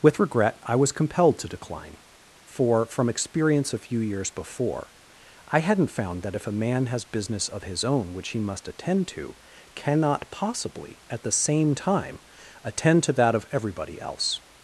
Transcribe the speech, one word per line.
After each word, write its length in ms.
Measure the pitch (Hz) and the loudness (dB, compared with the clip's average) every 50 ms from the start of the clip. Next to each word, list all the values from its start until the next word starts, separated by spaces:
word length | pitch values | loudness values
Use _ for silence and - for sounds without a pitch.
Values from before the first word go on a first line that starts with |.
With 180 | - 151 - - | 8 6 6 6
regret 380 | 208 147 - 120 104 113 - - - | 0 2 4 2 2 2 2 -2 -4
I 120 | - 117 | 0 2
was 160 | 127 139 135 | 2 2 2
compelled 460 | - - 156 151 - - 175 160 - - | 2 0 -2 0 2 4 4 4 4 2
to 80 | - | -6
decline; 500 | 78 - - - - 85 78 78 76 78 - - - - - - - - - - | -10 -10 -12 -12 -12 -12 -12 -12 -14 -18 -20 -20 -20 -20 -20 -20 -20 -20 -20 -20
for, 440 | - - - 131 117 117 113 113 | -14 -2 0 2 4 4 4 2
from 200 | - - - 123 | 0 0 0 0
experience 680 | 120 113 - - - - 165 156 156 151 143 139 - - | 0 0 -2 -6 -4 -2 2 4 4 4 4 2 0 -4
a 40 | |
few 220 | 113 - - 123 117 | -6 -6 -4 -2 -2
years 320 | 113 107 101 98 95 - | -2 -2 -2 -4 -6 -6
before, 640 | - - 90 - - - 123 107 69 62 - - - - - - - - - - - - - | -6 -8 -12 -10 -6 -4 -2 -2 -2 -4 -8 -12 -18 -20 -20 -20 -20 -20 -20 -20 -20 -20 -6
I 120 | - - 156 | 0 0 2
hadn't 280 | 160 180 214 190 160 | 2 4 4 4 2
found 360 | - - - 107 90 87 90 90 | 2 0 -4 -4 -4 -4 -6 -6
that 120 | 101 92 | -6 -6
if 120 | 101 - | -6 -6
a 40 | 110 | -4
man 360 | 104 104 110 120 123 127 131 | -4 -2 0 0 0 0 0
has 180 | 120 127 120 - | -2 -2 -6 -6
business 420 | - - 110 104 - 113 98 - | -4 -6 -6 -4 -4 -4 -4 -4
of 160 | - - 101 - | -6 -6 -10 -10
his 200 | 95 92 85 - | -8 -6 -4 0
own 300 | 120 143 135 101 87 90 | 0 0 0 0 -4 -8
which 160 | 92 92 - | -10 -10 -6
he 100 | - 113 | -4 -4
must 280 | 107 98 98 - - | -2 -4 -4 -6 -10
attend 400 | - - - - 170 185 196 180 - | -14 -14 -8 -4 0 0 0 0 -2
to 260 | - - 71 - - - - - - - - - - | -6 -10 -10 -10 -12 -18 -20 -20 -20 -20 -20 -18 -18
cannot 560 | - - 143 147 156 156 147 143 - - - | -6 -2 0 2 2 2 2 0 0 -4 -10
possibly 720 | - - 196 214 240 - - 202 - - 82 85 - - - - | -8 -6 -4 -4 -4 -6 -8 -8 -10 -12 -14 -14 -18 -20 -12 -10
at 140 | 127 113 - | -10 -6 -4
the 80 | 110 | -4
same 420 | - - - - 151 156 156 151 139 | -2 0 0 2 2 2 4 2 2
time 460 | - - 185 202 170 - 131 - - - - - - - - - - - | 0 0 0 0 0 -2 -6 -14 -16 -20 -20 -20 -20 -20 -20 -20 -10 -10
attend 400 | - - - - 160 165 170 156 | -8 -8 2 4 6 6 6 4
to 80 | - 131 | 4 4
that 220 | 123 120 117 117 | 4 6 6 4
of 100 | 110 - - | 2 0 -2
everybody 480 | - 139 110 107 87 - 76 76 80 - | -4 -2 -2 -2 -6 -6 -8 -10 -10 -10
else. 400 | - - - - - - - - - - - - | -10 -10 -6 -4 -4 -4 -4 -6 -10 -20 -20 -20